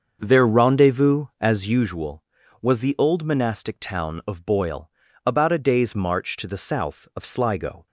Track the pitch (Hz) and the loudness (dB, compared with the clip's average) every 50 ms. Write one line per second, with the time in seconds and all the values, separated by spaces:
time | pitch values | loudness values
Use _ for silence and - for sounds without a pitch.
0 | _ _ _ _ 107 101 127 131 127 113 107 117 120 127 135 135 143 139 123 127 | _ _ _ _ 2 4 4 6 6 6 4 4 4 4 6 6 6 6 6 4
1 | 143 143 143 147 147 - _ _ - 113 110 101 92 104 120 127 120 92 90 82 | 2 2 2 0 -4 -10 _ _ 0 0 0 0 0 0 0 0 0 -2 -4 -6
2 | 78 73 73 76 _ _ _ _ _ _ _ _ - 120 131 113 123 139 139 - | -8 -8 -8 -12 _ _ _ _ _ _ _ _ 0 0 0 0 0 -4 0 2
3 | 139 151 170 175 156 156 151 135 123 113 107 - - - - _ - - 98 90 | 2 2 2 0 -2 -2 -2 0 0 -2 -4 -4 -8 -10 -8 _ -10 -8 -6 -6
4 | 82 78 80 82 - - 98 85 85 - 107 98 92 82 73 67 71 _ _ _ | -6 -6 -8 -8 -8 -10 -10 -8 -2 -2 0 0 0 -2 -6 -10 -12 _ _ _
5 | _ _ _ _ _ 127 120 147 151 165 170 160 120 139 123 123 123 110 - 104 | _ _ _ _ _ -2 0 0 0 2 0 0 0 2 2 2 0 0 -2 -4
6 | 92 87 90 95 - - - - - 90 98 95 - - 151 127 87 73 - - | -2 0 -2 -2 -2 -6 -10 -8 -8 -10 -8 -8 -6 -6 -4 -4 -4 -4 -6 -12
7 | - _ _ - - - - - 123 117 104 87 80 69 - - _ _ | -20 _ _ -10 -10 -6 -4 -2 -2 -2 -2 -4 -6 -8 -10 -12 _ _